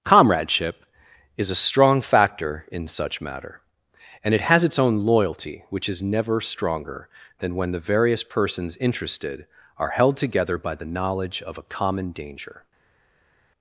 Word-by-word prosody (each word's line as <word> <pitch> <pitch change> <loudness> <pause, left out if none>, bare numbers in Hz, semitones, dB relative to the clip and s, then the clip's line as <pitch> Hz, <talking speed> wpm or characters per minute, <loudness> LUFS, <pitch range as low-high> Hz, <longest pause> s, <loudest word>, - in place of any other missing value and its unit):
Comradeship - - +5 0.5
is 100 - 0
a 95 - 0
strong 135 +7 +6
factor 100 -9 +2
in 85 -3 -8
such - - -3
matter, 65 0 -11 0.6
and 105 - +1
it 110 - +3
has 170 +7 +5
its 160 -4 +2
own 115 -6 +2
loyalty, 115 -3 0
which 95 -1 -4
is 95 -3 -5
never 110 +3 -1
stronger 80 -8 -4 0.3
than 90 -1 -6
when 90 -1 -3
the 90 - -4
various 110 +6 +1
persons 90 -3 -3
interested 125 -2 -4 0.3
are - - -3
held 130 +3 +3
together 135 -4 -1
by - - -6
the - - -13
knowledge 95 +2 -4
of - - -12
a - - -13
common 95 -2 -4
danger. 70 -4 -14
100 Hz, 150 wpm, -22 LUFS, 90-115 Hz, 0.6 s, strong